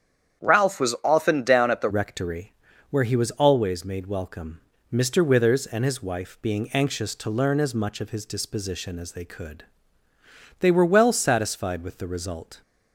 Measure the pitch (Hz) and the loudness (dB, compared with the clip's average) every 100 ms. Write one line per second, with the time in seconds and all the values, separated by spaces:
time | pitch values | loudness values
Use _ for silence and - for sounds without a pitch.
0 | _ _ _ _ 120 196 196 - 127 117 | _ _ _ _ 2 4 4 2 -2 0
1 | 135 156 175 151 123 123 120 113 110 101 | 2 2 2 0 4 4 4 0 0 -2
2 | 101 - 90 85 98 _ _ _ _ 143 | -4 -6 -6 -6 -12 _ _ _ _ -2
3 | 117 123 113 - 143 135 101 90 92 95 | 2 2 0 4 4 4 2 -4 -6 -10
4 | 95 98 92 - 80 82 _ _ _ 117 | -6 -6 -6 -10 -12 -14 _ _ _ -2
5 | 127 190 160 127 117 135 - 110 131 123 | 0 2 4 4 6 2 -2 -4 -2 -4
6 | 95 90 92 - 113 104 117 139 139 - | -6 -8 -8 -8 -4 -4 -2 -2 -2 -2
7 | 104 - 117 110 139 143 147 117 104 - | -8 -6 -6 -2 0 0 -2 -2 -4 -6
8 | 104 107 - 101 - 113 95 87 - 87 | -10 -10 -8 -10 -6 -8 -6 -8 -8 -10
9 | 85 - 85 - 78 76 - _ _ _ | -12 -12 -14 -14 -14 -14 -20 _ _ _
10 | _ _ _ - - _ 185 180 170 208 | _ _ _ -20 -20 _ 2 4 6 6
11 | 233 220 - 117 107 - 95 87 87 - | 6 2 2 2 0 -4 -6 -6 -8 -10
12 | 90 90 90 85 - - _ _ _ | -8 -6 -6 -10 -12 -20 _ _ _